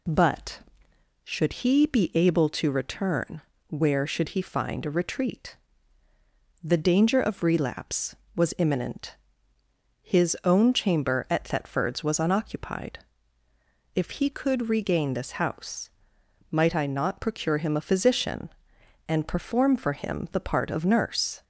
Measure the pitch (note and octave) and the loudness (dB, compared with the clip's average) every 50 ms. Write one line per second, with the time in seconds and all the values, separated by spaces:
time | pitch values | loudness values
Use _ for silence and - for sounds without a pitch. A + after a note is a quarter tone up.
0 | _ E3+ D#3 E3 F3 D3 - - - - - - - - _ _ _ _ _ _ | _ 0 4 4 4 4 4 -2 -10 -14 -16 -16 -20 -20 _ _ _ _ _ _
1 | _ _ _ _ _ - - - E3 D3+ - - - B3 C4 C#4+ D4+ D4+ - A#3 | _ _ _ _ _ -12 -2 -2 -2 -2 -2 -2 0 2 4 4 4 4 4 2
2 | F#3 - - E3 F3 F#3 D#3+ E3+ D#3+ D3+ - - - D3 C3+ C#3 C3 - - - | 2 2 2 4 4 4 4 4 2 2 2 0 -2 0 0 0 -4 -4 -6 -4
3 | F#3+ F#3+ E3 B2 - - - D#3 - _ _ _ _ _ E3 C#3+ D#3+ D3 C#3+ C#3 | -2 0 0 -2 -2 -6 -10 -14 -14 _ _ _ _ _ -2 0 2 2 2 2
4 | C#3 D3 - - E3 - - F#3+ F#3 - - C3 A#2 - - - - D3+ D3 E3+ | 0 -2 -2 -2 -2 -2 -2 -4 -4 -2 -4 -4 -4 -2 -4 -4 -6 -2 -2 -2
5 | F3+ - - - C4+ A#3 - _ - - - _ _ _ _ _ _ _ _ _ | -4 -4 -4 -4 -4 -4 -4 _ -18 -20 -20 _ _ _ _ _ _ _ _ _
6 | _ _ _ _ _ _ _ _ _ _ _ _ - D3+ F3 D#3+ D3+ F#3 F3 F#3+ | _ _ _ _ _ _ _ _ _ _ _ _ 0 0 0 2 4 4 4 6
7 | G#3+ A3+ - C4 - - G3+ - - E3+ E3 E3+ C#3+ A#2+ - - - _ - - | 4 4 4 2 0 0 -2 0 0 2 2 2 0 -2 -4 -8 -10 _ -8 -8
8 | - - - _ _ _ - - E3+ D#3+ - - E3+ D3+ D3 B2 B2 A#2+ C3+ - | -8 -8 -12 _ _ _ 0 0 0 0 2 0 0 2 2 0 -2 -4 -6 -10
9 | - - - _ _ _ _ _ _ _ _ _ _ _ _ _ _ _ _ _ | -14 -18 -18 _ _ _ _ _ _ _ _ _ _ _ _ _ _ _ _ _
10 | _ - - F3+ F3+ E3+ - - - F3+ F3+ G3 A3 B3 B3 - - G3+ F3 D#3 | _ 0 2 2 2 2 -2 -2 2 4 6 6 6 4 4 2 2 2 2 2
11 | C3+ C3+ B2+ B2+ - _ - - - - - - - - - - G2+ - C3 - | 2 0 -2 -2 -2 _ -4 -4 -2 -2 -4 -4 -4 -4 -2 -2 -2 -2 -4 -2
12 | - D3+ D3+ - D#3+ E3+ F#3+ G#3+ A3 - - - - - - - - - - - | -4 -2 -2 0 0 0 0 0 -2 -4 -10 -10 -8 -8 -8 -8 -8 -10 -14 -16
13 | _ _ _ _ _ _ _ _ _ _ _ _ _ _ _ _ _ _ _ F#3 | _ _ _ _ _ _ _ _ _ _ _ _ _ _ _ _ _ _ _ -4
14 | F3 - - - C#4 C#4 - - - C#4 C4 A#3+ A#3+ A3 A3 A3 G3+ - F3+ E3 | -4 -4 -2 -2 -2 -2 -2 -2 -2 -2 0 0 0 0 0 0 0 0 0 0
15 | D3+ C#3 B2+ A#2+ C3+ - - - F3 C#3 - - - - - - - - _ _ | 0 0 -2 -4 -6 -8 -4 -4 -4 -4 -4 -8 -14 -14 -14 -14 -14 -16 _ _
16 | _ _ _ _ _ _ _ _ _ _ - D#3 D#3+ E3 F3+ D#3+ D3 C#3+ C3+ C#3 | _ _ _ _ _ _ _ _ _ _ 0 2 2 2 2 0 -2 -2 -2 -2
17 | D3 F#3 F#3+ - - - - - - D#3+ D3+ D3 D3+ D3+ D3+ D3+ - - F#3+ F#3 | -2 -4 -4 -4 -6 -6 -6 -4 -2 -2 -2 0 0 -2 -2 -2 0 0 -2 4
18 | - E3+ - - - - B1 - - E3 - _ _ _ _ _ - _ _ _ | 4 2 2 2 -4 -4 -6 -8 -10 -14 -16 _ _ _ _ _ -20 _ _ _
19 | _ - D#3+ D#3 D3+ - - E3+ - - - A#3 C4 C#4 C4+ A3+ - C#3+ C#3+ - | _ -2 0 0 0 -2 -4 -6 -4 -2 0 2 4 2 2 2 0 -4 -4 -4
20 | - - - D2+ - - - F#3 - - - C#3 - - - D#3+ D#3+ F#3 A3+ A3+ | -6 -6 -6 -6 -6 -4 -6 -6 -4 0 -2 -2 0 -2 -4 -2 2 2 2 2
21 | B2+ - - - - - - - _ | 0 -2 -4 -6 -6 -6 -8 -12 _